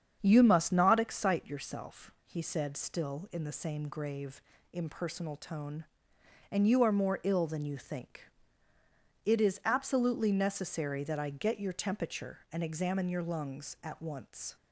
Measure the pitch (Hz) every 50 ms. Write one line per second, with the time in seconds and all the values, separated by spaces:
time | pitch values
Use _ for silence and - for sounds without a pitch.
0 | _ _ _ _ - 196 208 240 247 226 190 165 - - 185 180 180 190 220 220
1 | 226 - - - - 196 185 143 - - 143 139 - - - 117 - - - -
2 | - - _ _ _ _ - 170 160 - - 165 147 147 143 - - - - 175
3 | 156 143 139 151 180 - - 170 156 147 143 - - 165 151 147 151 147 - 156
4 | 147 143 143 139 143 135 135 - _ _ - _ _ _ - 175 170 151 - -
5 | 180 160 - - 175 156 147 - - - 165 151 147 147 147 156 160 _ _ _
6 | _ _ _ _ _ - - - - _ - 202 202 214 240 254 240 220 202 202
7 | 196 190 190 - - 196 196 180 170 151 160 151 147 147 143 135 - - 160 127
8 | - _ _ - - _ _ _ _ _ _ _ _ _ _ _ _ _ _ _
9 | _ _ _ _ _ 208 226 208 220 196 180 - - - 240 262 - - 277 254
10 | 240 247 240 - 220 208 196 190 190 202 - - 190 - - - 151 143 139 139
11 | 143 147 156 147 147 147 143 135 - 214 233 - 202 190 180 - - 208 208 -
12 | 170 - - - - - - - - _ - 165 170 160 160 156 180 175 190 196
13 | 185 180 180 180 170 165 170 160 147 139 135 139 143 - - _ - 156 139 -
14 | 160 160 147 135 101 _ - - - - - _ _ _